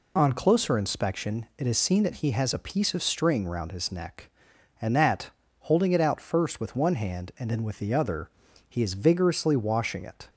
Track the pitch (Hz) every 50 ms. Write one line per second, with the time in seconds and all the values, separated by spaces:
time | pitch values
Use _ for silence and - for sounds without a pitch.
0 | _ _ _ 156 151 139 127 - - 185 226 233 - - 135 107 98 - - -
1 | 110 98 92 - - 107 107 113 113 _ _ - 139 123 113 - - - 180 208
2 | 214 - - - - 143 107 127 135 123 - - _ - - 196 208 - - 175
3 | - - - - - 170 151 113 95 85 87 85 80 80 87 90 - - 95 87
4 | 82 80 - - - _ _ _ _ _ _ _ _ _ _ _ 117 110 117 143
5 | 156 127 104 - - - _ _ _ _ _ _ - - 156 170 190 185 180 165
6 | 160 151 - - - - - 165 170 147 - - 113 - - 127 147 175 180 113
7 | 110 92 90 90 90 90 - - 127 110 - 110 113 107 - - 104 101 117 147
8 | 151 113 85 78 76 - _ _ _ _ _ - _ _ - 120 117 95 92 98
9 | 107 160 170 175 185 180 160 - - 156 147 127 104 107 110 117 110 - - 95
10 | - - - _ - - _